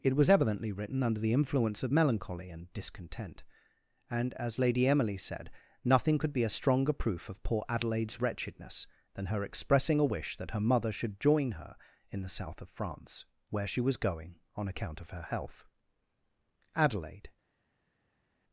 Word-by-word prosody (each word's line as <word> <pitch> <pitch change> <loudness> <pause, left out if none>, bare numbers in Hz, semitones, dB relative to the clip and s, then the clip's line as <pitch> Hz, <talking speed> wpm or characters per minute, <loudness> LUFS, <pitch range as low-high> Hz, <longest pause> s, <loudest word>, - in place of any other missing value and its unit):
It 135 -1 +1
was 145 +4 +6
evidently 110 - +3
written 105 +7 -5
under 115 -3 -1
the 110 +1 -1
influence 130 -6 +3
of 130 +1 -3
melancholy 110 - 0
and 85 +1 -15
discontent; 90 -4 -3 0.7
and, 120 +1 -3
as 120 0 -2
Lady 125 0 +2
Emily 130 -8 +1
said, 95 - +1 0.3
nothing 130 +5 +3
could 155 0 -3
be 125 -4 -1
a 115 - -1
stronger 135 +6 +5
proof 100 - -5
of 95 - -13
poor 110 -2 -3
Adelaide's 115 -2 +1
wretchedness - - -4 0.3
than 100 0 -7
her 100 +1 -3
expressing 140 +10 +5
a 150 - +4
wish 80 - -4
that - - -10
her 105 - -4
mother 115 -1 +1
should 105 0 -6
join 145 -3 +2
her 85 -2 -15 0.3
in 100 - -8
the 95 - -8
South - - +4
of - - -13
France, - - -3 0.2
where 100 -1 -4
she 125 - -1
was 130 +1 +2
going 85 -1 -6 0.2
on 105 -2 -6
account 95 -5 -8
of 80 -2 -16
her 90 -3 -11
health. - - -8 1.1
Adelaide 105 - -2
115 Hz, 170 wpm, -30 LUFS, 100-130 Hz, 1.1 s, was